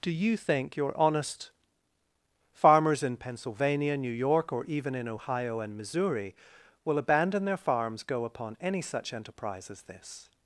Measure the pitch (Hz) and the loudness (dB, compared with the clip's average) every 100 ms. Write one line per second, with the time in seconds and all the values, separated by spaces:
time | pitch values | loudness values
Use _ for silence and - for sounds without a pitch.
0 | 180 165 214 220 - 143 131 - 143 - | -2 0 0 0 2 0 0 -2 -4 4
1 | 156 151 143 - - _ _ _ _ _ | 4 4 -2 -10 -16 _ _ _ _ _
2 | _ _ _ _ _ - 165 156 156 147 | _ _ _ _ _ 6 8 8 6 2
3 | 135 120 127 120 123 104 143 143 147 143 | 0 -4 -8 -8 -10 0 0 2 0 -2
4 | 127 117 131 160 160 123 131 147 135 131 | -4 -2 2 2 2 -6 -4 -4 -4 -4
5 | 117 110 - 127 123 113 107 104 104 165 | -6 -8 -4 -4 -2 -4 -6 -8 -6 -2
6 | 196 120 98 - - - - _ - 143 | 0 -2 -6 -12 -20 -20 -20 _ -2 0
7 | 127 151 180 202 196 190 - 123 113 110 | 4 4 4 0 -2 -2 0 0 0 -6
8 | - 127 117 - 113 110 180 190 - 123 | -4 -4 -4 -8 -10 -6 -4 -4 -4 -6
9 | - 117 107 - 110 95 - 101 - 92 | -6 -10 -12 -8 -8 -8 -12 -16 -16 -18
10 | - - - _ | -16 -18 -20 _